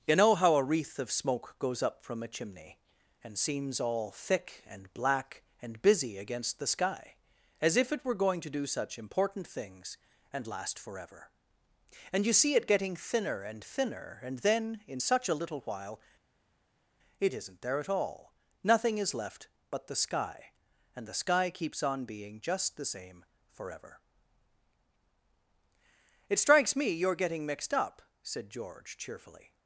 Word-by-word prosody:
You 155 Hz, -, +7 dB
know 215 Hz, +5 st, +9 dB
how 180 Hz, -5 st, +6 dB
a 140 Hz, -, +5 dB
wreath 155 Hz, +2 st, -1 dB
of 130 Hz, -6 st, -4 dB
smoke 130 Hz, -4 st, -1 dB
goes 125 Hz, -2 st, -2 dB
up -, -, -1 dB
from 115 Hz, -1 st, -7 dB
a -, -, -7 dB
chimney, 90 Hz, -8 st, -11 dB, 0.4 s
and 105 Hz, -3 st, -12 dB
seems 140 Hz, +2 st, 0 dB
all 115 Hz, -3 st, -1 dB
thick 180 Hz, -, -2 dB
and 95 Hz, -2 st, -16 dB
black 135 Hz, +2 st, 0 dB, 0.2 s
and 115 Hz, -2 st, -12 dB
busy 140 Hz, -, +5 dB
against 120 Hz, +4 st, -4 dB
the -, -, -6 dB
sky, -, -, 0 dB, 0.4 s
as 160 Hz, +1 st, +4 dB
if 255 Hz, +2 st, +4 dB
it 300 Hz, -2 st, -3 dB
were 245 Hz, -, +1 dB
going 190 Hz, -3 st, +1 dB
to 155 Hz, -, -9 dB
do 145 Hz, 0 st, -3 dB
such 130 Hz, -, -3 dB
important 190 Hz, -, -2 dB
things 95 Hz, -2 st, -10 dB, 0.3 s
and -, -, -6 dB
last -, -, -4 dB
forever, -, -, -13 dB, 0.8 s
and 200 Hz, +2 st, +2 dB
you 230 Hz, -, +4 dB
see 290 Hz, +5 st, +8 dB
it -, -, +4 dB
getting 195 Hz, -3 st, +3 dB
thinner 205 Hz, -, -2 dB
and 105 Hz, +1 st, -10 dB
thinner, 265 Hz, -, -5 dB
and 130 Hz, 0 st, -7 dB
then, 225 Hz, -, +2 dB
in 130 Hz, -5 st, -5 dB
such 255 Hz, -, +2 dB
a -, -, +3 dB
little 155 Hz, -2 st, -6 dB
while, 100 Hz, 0 st, -8 dB, 1.2 s
it 195 Hz, -1 st, +2 dB
isn't 95 Hz, -2 st, -10 dB
there 135 Hz, +4 st, -1 dB
at 150 Hz, -, -10 dB
all; 195 Hz, -1 st, -3 dB, 0.3 s
nothing 225 Hz, +1 st, +4 dB
is 200 Hz, -6 st, +1 dB
left 115 Hz, -4 st, -8 dB, 0.2 s
but -, -, -7 dB
the -, -, -5 dB
sky, -, -, -1 dB, 0.4 s
and 125 Hz, -3 st, -10 dB
the 110 Hz, -, -4 dB
sky 180 Hz, 0 st, +3 dB
keeps 170 Hz, -4 st, -5 dB
on 135 Hz, -2 st, -1 dB
being 105 Hz, -1 st, -12 dB
just 185 Hz, -, -1 dB
the 145 Hz, -, -7 dB
same 90 Hz, -5 st, -7 dB, 0.2 s
forever." -, -, -13 dB, 2.3 s
"It 200 Hz, -, +2 dB
strikes 295 Hz, 0 st, +8 dB
me 280 Hz, 0 st, +1 dB
you're 185 Hz, +2 st, +1 dB
getting 165 Hz, -4 st, -2 dB
mixed 145 Hz, -1 st, -4 dB
up," -, -, 0 dB, 0.2 s
said -, -, -7 dB
George -, -, -11 dB
cheerfully. -, -, -12 dB
150 Hz, 165 wpm, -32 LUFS, 115-195 Hz, 2.3 s, know